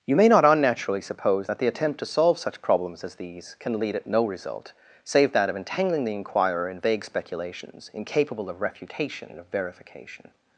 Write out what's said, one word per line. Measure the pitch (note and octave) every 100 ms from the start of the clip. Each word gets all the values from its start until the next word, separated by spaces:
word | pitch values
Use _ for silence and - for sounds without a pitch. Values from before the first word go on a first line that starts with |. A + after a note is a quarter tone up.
You | -
may | D3 A3
not | G#3+
unnaturally | D3 D#3 C#3 A2+ - G2
suppose | - - - G2 G2
that | G#2
the | B2
attempt | - D#3 C#3
to | A2
solve | - E3+ D#3+
such | - -
problems | - F#2 F2+ E2+
as | F2+ -
these | F2+ F2 - -
can | B2+ A2
lead | G#2+ G2+
at | -
no | A2
result, | A2+ F#2 - G#1+ - _ _ _
save | - - C#3
that | A2+ G2
of | F#2+
entangling | F#2+ - F#3+ D#3+
the | A#2
inquirer | G#2 G2 G#2 F#2+ F2 F2+
in | F#2
vague | A2+ G#2+
speculations, | - - - E2+ F2+ F2+ - - -
incapable | - G#2 D3+ C#3+ A2 F#2
of | F2
refutation | G2+ - - - D3 - -
and | E2
of | F2
verification. | G2 F2+ - - - - - - _ _